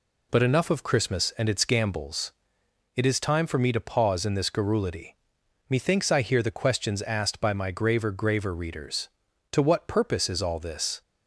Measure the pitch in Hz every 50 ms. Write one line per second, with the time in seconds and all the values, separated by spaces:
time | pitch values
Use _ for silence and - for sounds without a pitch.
0 | _ _ _ _ _ _ - 120 123 123 135 160 165 - 170 135 _ - - 113
1 | - - 98 85 - - - - 113 107 104 - - - 127 117 110 104 87 80
2 | 71 71 76 - - - _ _ _ _ _ _ _ _ _ _ _ _ _ -
3 | 123 135 127 - - - 151 156 165 160 - 135 123 123 120 110 - - - 123
4 | 113 104 95 87 95 107 101 98 90 - - 113 104 101 110 110 98 90 82 85
5 | 82 - _ _ _ _ _ _ _ _ _ _ _ _ 131 127 - - 185 196
6 | - - 170 143 120 - 131 123 107 113 - - - 135 120 - - 113 101 98
7 | - - 110 107 104 - - - - 107 101 101 98 95 90 - 107 110 117 117
8 | 107 110 95 95 110 107 107 110 95 98 87 85 87 82 80 80 71 - - -
9 | - - _ _ _ _ _ _ _ _ - 156 139 147 170 - _ - - 208
10 | 233 - - - - - 92 85 95 87 85 80 80 85 78 76 - - - -
11 | _ _ _ _ _